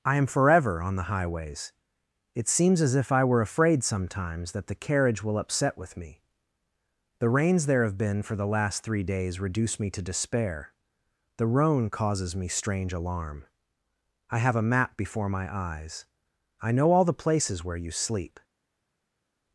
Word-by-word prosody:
I 135 Hz, -, +3 dB
am 140 Hz, -1 st, +3 dB
forever 135 Hz, -, +5 dB
on 95 Hz, +2 st, -3 dB
the 90 Hz, -1 st, -5 dB
highways; 85 Hz, -6 st, -5 dB, 0.6 s
it 115 Hz, -1 st, -3 dB
seems 180 Hz, 0 st, +5 dB
as 135 Hz, -4 st, +3 dB
if 140 Hz, -1 st, 0 dB
I 130 Hz, 0 st, +5 dB
were 125 Hz, -2 st, +4 dB
afraid 160 Hz, +6 st, +3 dB
sometimes 90 Hz, -5 st, -4 dB
that 100 Hz, -1 st, -7 dB
the -, -, -7 dB
carriage 125 Hz, -1 st, +1 dB
will 105 Hz, 0 st, -2 dB
upset 140 Hz, +7 st, -1 dB
with 95 Hz, 0 st, -14 dB
me. 85 Hz, -3 st, -15 dB, 1.0 s
The 115 Hz, -, +2 dB
rains 160 Hz, +5 st, +3 dB
there 130 Hz, -4 st, +4 dB
have 100 Hz, -4 st, -3 dB
been 105 Hz, -2 st, -1 dB
for 110 Hz, +1 st, -6 dB
the 100 Hz, -1 st, -3 dB
last 105 Hz, -3 st, -1 dB
three 105 Hz, -3 st, -3 dB
days 95 Hz, -1 st, -4 dB
reduce 110 Hz, +4 st, -2 dB
me 100 Hz, -3 st, -3 dB
to 100 Hz, -, -7 dB
despair; 95 Hz, -, -3 dB, 0.6 s
the 115 Hz, -, 0 dB
Rhone 130 Hz, -2 st, +2 dB
causes 100 Hz, -5 st, -3 dB
me 95 Hz, -2 st, -5 dB
strange 95 Hz, 0 st, -3 dB
alarm. 85 Hz, -4 st, -7 dB, 0.9 s
I 115 Hz, -, 0 dB
have 125 Hz, +1 st, +2 dB
a 115 Hz, -1 st, +1 dB
map 125 Hz, +2 st, +1 dB
before 105 Hz, 0 st, -4 dB
my 95 Hz, -1 st, -4 dB
eyes, 85 Hz, -5 st, -9 dB, 0.5 s
I 110 Hz, -, -2 dB
know 145 Hz, +8 st, +4 dB
all 180 Hz, +1 st, +7 dB
the 170 Hz, -, -1 dB
places 150 Hz, -, 0 dB
where 90 Hz, -1 st, -7 dB
you 85 Hz, -1 st, -9 dB
sleep. 100 Hz, +2 st, -4 dB
105 Hz, 170 wpm, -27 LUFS, 90-125 Hz, 1.0 s, all